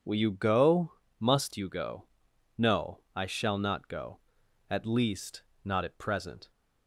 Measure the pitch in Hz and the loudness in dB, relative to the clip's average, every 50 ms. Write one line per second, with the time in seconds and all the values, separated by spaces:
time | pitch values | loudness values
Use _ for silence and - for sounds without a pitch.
0 | _ 101 104 107 110 110 95 95 - 110 107 120 139 156 170 180 170 160 - _ | _ -2 0 2 2 0 0 0 2 4 6 6 6 6 6 4 0 -4 -8 _
1 | _ _ _ _ 110 120 135 139 - - - 104 98 90 85 87 71 58 60 - | _ _ _ _ 2 4 4 4 2 -4 -6 -8 -8 -6 -6 -6 -6 -6 -8 -12
2 | - _ _ _ _ _ _ _ _ _ _ - 117 113 101 87 - 85 - - | -16 _ _ _ _ _ _ _ _ _ _ 2 4 4 4 4 0 -4 -12 -16
3 | _ _ _ 92 95 98 - - - 110 101 98 101 101 98 71 - _ 87 78 | _ _ _ -6 -6 -6 -4 -2 -2 -2 0 0 0 -2 -2 -4 -6 _ -8 -8
4 | 64 62 98 _ _ _ _ _ _ _ _ _ _ _ 101 98 98 110 113 123 | -8 -8 -12 _ _ _ _ _ _ _ _ _ _ _ -6 -4 -2 0 2 2
5 | 123 110 95 - - - - - _ _ _ _ _ 98 98 92 85 82 _ _ | 2 0 -2 -6 -10 -14 -16 -18 _ _ _ _ _ -2 -2 -2 -2 -4 _ _
6 | - 113 104 92 90 87 60 - - _ _ _ _ _ _ _ _ | -4 -4 -4 -4 -4 -8 -14 -14 -20 _ _ _ _ _ _ _ _